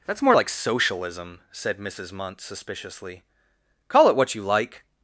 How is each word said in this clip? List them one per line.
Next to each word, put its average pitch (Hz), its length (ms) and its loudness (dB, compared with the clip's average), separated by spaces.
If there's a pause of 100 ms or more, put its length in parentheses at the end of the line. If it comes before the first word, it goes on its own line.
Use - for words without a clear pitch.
"That's - 160 -6
more 269 120 6
like 117 140 4
Socialism," 90 920 -4 (100)
said 101 260 -6
Missus 98 360 -12
Munt 95 260 -10
suspiciously. 95 880 -14 (640)
"Call 294 180 8
it 117 80 4
what 131 180 2
you 107 80 -8
like. 107 440 -2 (180)